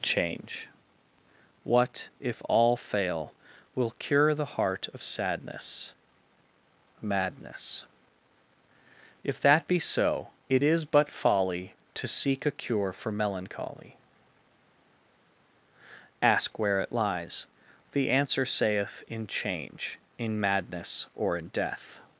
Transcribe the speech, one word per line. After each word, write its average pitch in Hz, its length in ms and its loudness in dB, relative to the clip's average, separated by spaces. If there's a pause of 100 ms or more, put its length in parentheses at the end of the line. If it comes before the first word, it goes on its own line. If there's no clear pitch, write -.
Change. - 680 -4 (920)
What, - 440 2 (120)
if 123 180 -4 (120)
all 117 260 6
fail, 90 580 -2 (420)
will 120 240 0
cure 151 340 4
the 147 120 -2
heart 95 480 -2
of 127 100 -12
sadness? - 880 -4 (1080)
Madness. 95 840 -2 (1400)
If - 180 -4
that 147 280 4
be 180 120 4
so, 85 480 2 (220)
it 131 140 4
is 156 240 2
but 147 260 4
folly 95 600 2 (240)
To - 120 -4
seek - 380 0
a 147 60 2
cure 101 400 -2
for - 200 -6
melancholy: 101 840 -4 (2250)
Ask 110 340 4
where 101 220 2
it - 120 -4
lies; 95 540 -2 (480)
the 139 160 2
answer 135 360 2
saith 104 640 0
In 113 200 -6
Change, - 720 -6 (180)
in 110 220 -2
Madness, 98 720 0
or 90 240 0
in 82 160 -8
Death. - 460 -4 (200)